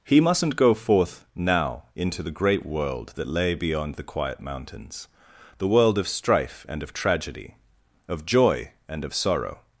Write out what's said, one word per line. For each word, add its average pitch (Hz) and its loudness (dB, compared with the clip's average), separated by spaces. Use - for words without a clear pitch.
He 143 6
mustn't 165 2
go 123 6
forth 95 2
now 80 -2
into 90 -4
the 80 -6
great 98 0
world 69 -6
that 65 -6
lay 85 0
beyond 78 -4
the 71 -12
quiet 67 -6
mountains, 65 -12
the 95 -2
world 110 6
of 95 0
strife - -2
and 73 -8
of - -14
tragedy, - -4
of 80 -8
joy 87 2
and 76 -6
of 71 -10
sorrow. 71 -4